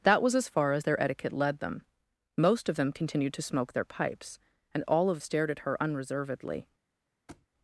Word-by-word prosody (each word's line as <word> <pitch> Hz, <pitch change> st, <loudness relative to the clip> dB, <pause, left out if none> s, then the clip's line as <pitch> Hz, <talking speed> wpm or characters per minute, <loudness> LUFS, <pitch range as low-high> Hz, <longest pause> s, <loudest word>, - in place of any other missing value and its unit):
That 205 Hz, +1 st, +8 dB
was 250 Hz, +1 st, +4 dB
as 255 Hz, -1 st, +2 dB
far 145 Hz, -3 st, +3 dB
as 145 Hz, +1 st, 0 dB
their 150 Hz, 0 st, +2 dB
etiquette 135 Hz, -1 st, -1 dB
led 145 Hz, +1 st, 0 dB
them. -, -, -6 dB, 0.5 s
Most 185 Hz, +10 st, +4 dB
of 175 Hz, -, 0 dB
them 140 Hz, -1 st, +1 dB
continued 150 Hz, -2 st, -1 dB
to 160 Hz, -, -6 dB
smoke 130 Hz, -5 st, -2 dB
their -, -, 0 dB
pipes, -, -, -5 dB, 0.4 s
and -, -, -1 dB
all 170 Hz, +5 st, +5 dB
of 165 Hz, -6 st, -2 dB
stared 155 Hz, +1 st, 0 dB
at 145 Hz, -, -5 dB
her 135 Hz, -, -2 dB
unreservedly. 135 Hz, -3 st, -4 dB
150 Hz, 190 wpm, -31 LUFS, 140-165 Hz, 0.5 s, That